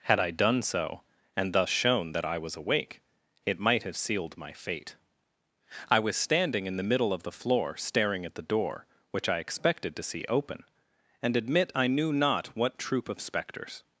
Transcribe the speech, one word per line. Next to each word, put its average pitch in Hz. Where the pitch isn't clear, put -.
Had 107
I 87
done 110
so, 82
and 95
thus 92
shown 107
that 80
I 82
was 80
awake, 104
it 95
might 117
have 90
sealed 92
my 76
fate. -
I 110
was 107
standing 151
in 95
the 95
middle 113
of 87
the 87
floor 117
staring 101
at 82
the 85
door, 98
which -
I 85
expected 90
to -
see 80
open, -
and 120
admit 147
I 127
knew 147
not 143
what 120
troop -
of 104
spectres. -